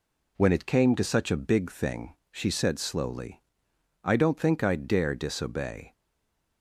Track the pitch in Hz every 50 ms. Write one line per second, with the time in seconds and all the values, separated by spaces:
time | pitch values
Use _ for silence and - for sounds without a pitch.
0 | _ _ _ _ _ _ _ - 98 95 90 80 - - - 127 127 127 120 -
1 | - - - 117 - - 92 73 67 - 110 107 90 82 - - - 69 60 58
2 | 58 - - _ _ _ _ - - 101 - - - 98 76 - - - - 85
3 | 67 62 62 62 62 58 - _ _ _ _ _ _ _ _ _ _ _ _ _
4 | - 90 107 120 156 160 156 - - 160 160 147 - 101 90 76 69 67 104 95
5 | 82 73 69 62 - 73 - - - 60 60 73 69 60 57 52 - - _ _
6 | _ _ _ _ _ _ _ _ _ _ _ _